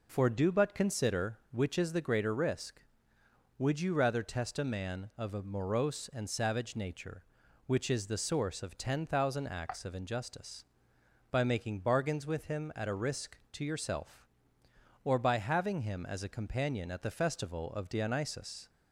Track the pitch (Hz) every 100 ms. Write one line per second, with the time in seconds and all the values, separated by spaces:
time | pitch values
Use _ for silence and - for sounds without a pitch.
0 | _ - 127 110 165 180 - - 196 -
1 | 120 95 98 113 _ 117 143 - 170 165
2 | 151 110 107 110 160 90 - - _ _
3 | _ _ _ _ _ - 135 151 185 156
4 | 123 117 110 123 120 - 139 104 95 92
5 | 98 - 110 104 98 98 95 113 147 -
6 | - 127 104 - 113 113 117 117 95 -
7 | 92 90 - _ _ _ - 127 - 123
8 | 101 104 - 160 98 - 92 - 127 139
9 | 160 143 139 139 139 90 82 - 95 92
10 | 92 120 - - - - - _ _ _
11 | _ _ _ 127 123 117 113 101 95 131
12 | 139 151 143 156 - 151 156 131 107 98
13 | 123 139 - - _ - 147 156 - 82
14 | - - _ _ _ _ _ _ - _
15 | 143 131 123 120 101 165 196 185 107 92
16 | 92 98 98 - 104 123 143 120 87 90
17 | 110 - 165 - 92 85 82 - 92 110
18 | 107 131 147 - - - - _ _